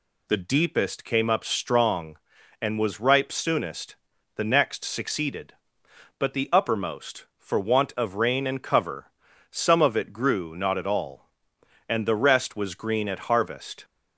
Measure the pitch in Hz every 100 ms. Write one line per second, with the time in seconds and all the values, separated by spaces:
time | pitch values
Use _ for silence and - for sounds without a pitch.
0 | _ _ _ 107 87 139 170 120 98 -
1 | - 117 113 110 - - - 120 117 90
2 | 80 78 _ _ - _ 110 110 107 95
3 | 123 139 139 - - 160 90 - - -
4 | _ _ _ - 107 135 139 - - -
5 | - - 151 87 76 _ _ _ _ -
6 | - _ 139 139 135 185 185 107 87 71
7 | - - - _ - 113 98 127 139 -
8 | 110 98 117 131 135 131 - 135 82 69
9 | - _ _ _ _ - - 170 147 107
10 | - 104 135 104 82 82 95 95 92 101
11 | 73 69 _ _ _ _ _ _ - 117
12 | 110 107 139 131 - 104 101 87 113 110
13 | 104 95 - 117 92 69 - - - _
14 | _